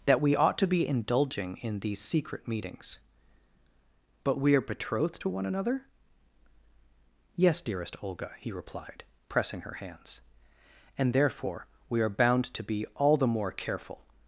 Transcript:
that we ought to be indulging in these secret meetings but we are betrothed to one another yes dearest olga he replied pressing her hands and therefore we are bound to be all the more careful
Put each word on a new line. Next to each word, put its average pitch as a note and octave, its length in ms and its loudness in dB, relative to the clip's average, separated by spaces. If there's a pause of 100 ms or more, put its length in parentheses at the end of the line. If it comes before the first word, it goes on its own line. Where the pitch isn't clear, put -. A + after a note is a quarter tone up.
that C3+ 160 4
we C#3+ 140 4
ought - 240 4
to F#3+ 80 4
be E3+ 200 2
indulging B2 680 0
in G#2+ 220 -4
these G#2 220 -4
secret - 460 -4
meetings - 520 -6 (1200)
but C3+ 160 2
we C#3+ 160 6
are C3+ 60 4
betrothed A#2 600 -2
to G3 100 -2
one F#3+ 160 -2
another G3 420 -2 (1500)
yes E3+ 260 4
dearest F#2 420 -4
olga F#2+ 360 -6
he A#2 120 -8
replied - 520 -12 (260)
pressing - 320 0
her - 140 -10
hands - 460 -12 (760)
and B2+ 160 2
therefore A#2+ 540 0 (220)
we A#2 120 2
are A2 80 2
bound B2 360 4
to - 180 -10
be G#2 220 -4 (100)
all D3 220 4
the C3 100 2
more A2 240 0
careful - 540 -8 (240)